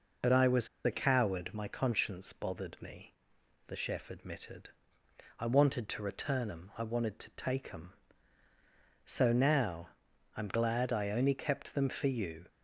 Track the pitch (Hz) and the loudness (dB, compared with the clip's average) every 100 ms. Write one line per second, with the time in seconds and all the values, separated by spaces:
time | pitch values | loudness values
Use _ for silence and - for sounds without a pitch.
0 | _ _ 123 127 127 123 - _ 127 - | _ _ 4 6 6 4 0 _ -2 2
1 | - 131 107 92 90 107 104 - 127 110 | 4 4 4 0 -4 -6 -6 0 0 0
2 | - 92 - - 101 92 92 - - 92 | -2 -6 -10 -6 -6 -4 -8 -8 -12 -12
3 | - _ _ _ _ _ - 104 - 90 | -16 _ _ _ _ _ -10 -6 -4 -4
4 | - 87 92 85 - - - _ _ _ | -6 -12 -10 -10 -10 -12 -16 _ _ _
5 | _ - - - 120 131 143 127 107 - | _ -20 -20 -6 2 6 6 4 -6 -4
6 | 104 - - 135 113 82 90 - 113 117 | -4 -4 -2 -2 -2 -6 -12 -8 -2 0
7 | 117 101 - - - 135 - 82 87 - | 0 -2 -12 -6 -2 -2 -4 -12 -12 -18
8 | _ _ _ _ _ _ _ _ _ _ | _ _ _ _ _ _ _ _ _ _
9 | - - 123 120 139 151 104 82 85 _ | -4 2 4 6 4 4 2 -2 -10 _
10 | _ _ _ - 104 113 117 117 127 110 | _ _ _ -8 -2 0 2 0 0 0
11 | 101 110 135 139 - 139 - - 135 - | 0 2 2 0 -2 -4 -4 -2 -2 0
12 | 139 127 90 80 87 _ | -2 0 -4 -6 -16 _